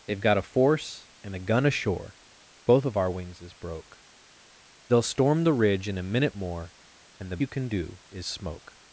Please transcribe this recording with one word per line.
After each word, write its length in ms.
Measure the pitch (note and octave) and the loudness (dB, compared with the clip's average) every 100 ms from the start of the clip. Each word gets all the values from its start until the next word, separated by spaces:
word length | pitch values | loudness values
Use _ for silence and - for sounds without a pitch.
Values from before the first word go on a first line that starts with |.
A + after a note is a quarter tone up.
They've 140 | - G2+ | -6 0
got 180 | G#2+ G2+ | 2 2
a 40 | |
force 680 | - C3 C3+ D#3 - - - - | 0 2 4 2 -4 -16 -20 -18
and 120 | G2+ | -12
a 40 | F#2+ | -8
gun 260 | F#2 A2+ | 0 2
ashore, 520 | C#3+ C#3 A2 F2+ - - - - - - | 2 0 -2 -4 -6 -18 -20 -20 -20 -6
both 200 | - B2+ | 4 4
of 120 | C3 G#2 | 4 0
our 140 | F#2 | 0
wings 300 | F2+ F2+ F2 | -2 -8 -14
is 120 | F2 | -18
broke; 500 | - E2+ D#2+ - - - - - - - - - _ - | -14 -10 -10 -14 -20 -20 -20 -20 -20 -20 -20 -20 _ 2
They'll 140 | A#2+ | 2
storm 420 | A2+ - C3+ D#3 | 4 2 4 4
the 100 | E3 | 4
ridge 340 | C3+ G#2+ G2 G2 | 4 4 4 -2
in 100 | F#2+ | -6
a 60 | |
minute 320 | F#2 A#2 C#3 | -2 0 0
more, 380 | G2+ F2+ E2+ E2+ - - - - - | -2 -6 -6 -10 -16 -20 -20 -20 -14
and 120 | F#2 | -10
the 60 | F2 | -4
you 80 | C3+ | -4
can 220 | C#3 B2+ | -4 -4
do 300 | G#2 D#2+ - - | -4 -4 -10 -16
is 140 | F#2+ - | -12 -10
smoke. 520 | - F2+ C2+ - - - | -8 -8 -10 -16 -20 -20